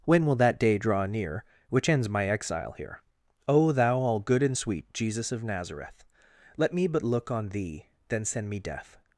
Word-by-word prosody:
When 165 +1 +6
will 140 -2 +3
that 120 -1 +4
day 110 -4 +4
draw 100 -2 0
near 105 +1 -5 0.2
Which 130 +5 +2
ends 135 -9 +3
my 100 -1 0
exile 105 +1 -3
here? - - -13 0.4
O 150 +3 +6
Thou 125 -2 +3
all 115 -4 +1
good 125 +5 +2
and 135 -3 +2
sweet, 110 -5 -4
Jesus 115 +1 -3
of 115 -2 -5
Nazareth! 95 -6 -8 0.5
Let 155 +2 +1
me 180 +1 +2
but 155 -3 -1
look 120 +1 -1
on 110 -4 -3
Thee, 90 -6 -8 0.2
Then 110 -2 -3
send 105 0 -3
me 100 -1 -6
death - - -11
115 Hz, 195 wpm, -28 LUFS, 105-130 Hz, 0.5 s, When